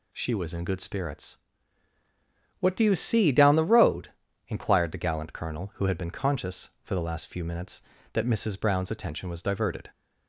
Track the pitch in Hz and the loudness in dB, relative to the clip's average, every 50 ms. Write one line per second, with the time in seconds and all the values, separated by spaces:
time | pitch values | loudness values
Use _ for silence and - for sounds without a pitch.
0 | _ _ _ - - - 117 101 87 80 85 85 87 92 95 90 - - - 98 | _ _ _ -8 -4 -2 -2 -2 -2 -4 -4 -4 -2 -2 -2 -2 -4 -4 -4 -4
1 | 87 78 73 - - - - _ _ _ _ _ _ _ _ _ _ _ _ _ | -4 -4 -6 -8 -10 -12 -12 _ _ _ _ _ _ _ _ _ _ _ _ _
2 | _ _ _ _ _ _ _ _ _ _ _ _ - 180 180 - 220 214 196 - | _ _ _ _ _ _ _ _ _ _ _ _ -2 -2 2 2 2 4 4 2
3 | - - - 233 214 156 123 147 143 143 147 156 160 175 226 240 196 101 82 87 | 0 2 2 4 4 6 6 8 6 8 6 4 4 4 6 6 6 6 4 -2
4 | - - _ _ _ _ _ _ _ _ 107 98 - - 101 90 85 80 80 87 | -8 -12 _ _ _ _ _ _ _ _ -8 -6 2 2 4 4 4 0 -2 -4
5 | - 87 80 78 76 - - - 87 80 76 78 92 101 _ - 98 92 92 85 | -2 -2 -2 -2 -6 -8 -8 -8 -6 -6 -4 -6 -8 -10 _ -2 -2 -2 0 -2
6 | 90 85 - - - 139 143 127 - 117 - - - - _ _ _ - 101 90 | -4 -8 -6 -2 -2 -2 -2 -2 -4 -6 -6 -8 -10 -10 _ _ _ -4 -2 -2
7 | 85 82 82 82 - - - 92 85 82 85 85 90 - - - _ _ _ _ | -2 -2 -4 -6 -8 -8 -6 -4 -4 -4 -4 -6 -6 -8 -10 -12 _ _ _ _
8 | - _ _ 113 110 123 113 - - 110 98 - - 107 98 92 92 - - - | -20 _ _ -2 0 0 0 0 0 -4 -4 -2 0 0 0 0 -2 -4 -6 -6
9 | - 85 73 - - 90 85 85 - 101 98 101 113 95 73 - - - _ _ | -6 -8 -6 -6 -6 -6 -8 -4 -2 -4 -2 0 -2 -2 -2 -4 -12 -14 _ _
10 | _ _ _ _ _ | _ _ _ _ _